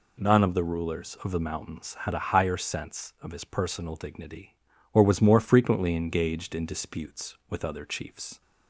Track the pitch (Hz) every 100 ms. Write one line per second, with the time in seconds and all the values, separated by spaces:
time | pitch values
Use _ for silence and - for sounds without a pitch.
0 | _ - 98 104 98 90 85 85 82 80
1 | - - 101 90 80 78 78 80 - -
2 | - 87 - 95 95 90 - 85 76 -
3 | - _ 87 85 - - 90 - 82 80
4 | 76 78 78 - - _ _ _ _ 110
5 | 101 95 107 113 - 127 120 104 90 82
6 | 82 85 82 82 - 85 82 87 - 82
7 | 78 - - - _ - 80 73 76 -
8 | 78 - - - _ _